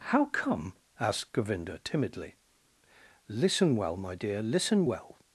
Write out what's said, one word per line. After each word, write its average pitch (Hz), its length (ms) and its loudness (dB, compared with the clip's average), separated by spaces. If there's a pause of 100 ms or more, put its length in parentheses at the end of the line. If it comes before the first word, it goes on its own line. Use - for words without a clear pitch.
"How 285 200 4
come?" - 500 -4 (220)
asked - 360 -2
Govinda 92 500 -2
timidly. 101 520 -4 (920)
"Listen 143 480 4
well, 90 200 -2
my 95 180 -6
dear, 104 280 -2
listen 175 440 2
well! 110 340 -2 (160)